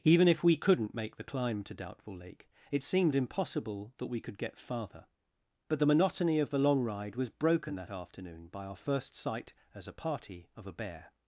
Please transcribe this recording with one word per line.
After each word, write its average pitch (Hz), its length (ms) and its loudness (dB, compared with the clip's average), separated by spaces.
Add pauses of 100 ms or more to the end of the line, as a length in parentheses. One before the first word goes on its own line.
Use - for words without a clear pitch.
Even 170 240 8
if 165 160 4
we 170 140 6
couldn't 135 380 2
make 110 220 -6
the - 60 -10
climb 120 400 -2
to 101 100 -12
Doubtful 95 420 -12
Lake, 90 340 -16 (220)
it 143 120 0
seemed 175 340 2
impossible 117 800 -2
that 127 100 -6
we 120 140 -4
could 107 160 -10
get - 200 -8
farther. 113 480 -10 (600)
But 151 120 0
the 147 60 4
monotony 160 540 4
of 147 100 0
the 143 100 0
long 139 220 4
ride 104 340 -4
was 123 140 -2
broken 160 460 0
that 92 160 -10
afternoon 87 560 -10
by 98 180 -10
our 98 100 -10
first - 400 -4
sight, - 380 -8 (220)
as 95 120 -10
a 98 60 -12
party, 104 600 -8
of 98 100 -14
a 95 80 -10
bear. 85 380 -10 (160)